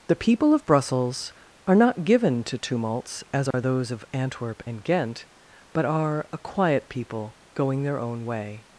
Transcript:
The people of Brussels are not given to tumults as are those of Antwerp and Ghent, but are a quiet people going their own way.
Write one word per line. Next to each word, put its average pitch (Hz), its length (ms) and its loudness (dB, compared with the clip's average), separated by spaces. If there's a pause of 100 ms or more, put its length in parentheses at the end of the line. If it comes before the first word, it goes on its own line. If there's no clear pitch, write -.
The 170 80 4
people 302 380 4
of 302 120 0
Brussels 127 680 0 (340)
are 185 80 6
not 226 280 6
given 165 420 4
to - 120 -6
tumults 117 760 -4
as 139 180 0
are 127 140 0
those 131 320 0
of 113 220 -8
Antwerp 127 520 -4
and 113 180 -10
Ghent, 143 420 -2 (480)
but 156 120 0
are 151 460 -2
a 160 60 -10
quiet 165 520 0
people 113 480 -8 (180)
going 135 280 0
their 143 160 -2
own 117 260 -6
way. 107 420 -8 (120)